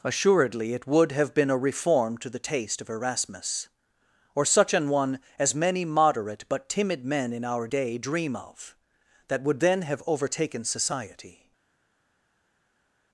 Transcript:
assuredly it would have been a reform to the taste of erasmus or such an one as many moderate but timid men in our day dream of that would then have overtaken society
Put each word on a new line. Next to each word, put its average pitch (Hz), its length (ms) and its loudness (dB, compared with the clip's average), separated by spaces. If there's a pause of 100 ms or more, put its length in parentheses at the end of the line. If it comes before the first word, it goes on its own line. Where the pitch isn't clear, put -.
assuredly 123 680 2
it 123 140 -6
would 151 240 4
have 143 220 0
been 143 160 4
a 135 80 2
reform 127 600 0
to 127 100 -10
the 120 100 -8
taste 117 420 -4
of 107 80 -12
erasmus 113 800 -6 (640)
or 143 120 0
such - 280 4
an 160 160 0
one 135 300 0 (180)
as 139 160 2
many 180 320 0
moderate 147 640 2
but 135 200 -4
timid 185 360 -2
men 131 280 -2
in 120 120 -6
our 120 220 -4
day 120 340 -2
dream 139 380 -4
of - 400 -16 (500)
that 131 160 -2
would 139 180 0
then 185 220 4
have 147 240 -4
overtaken 143 580 -2
society 107 840 -6 (1700)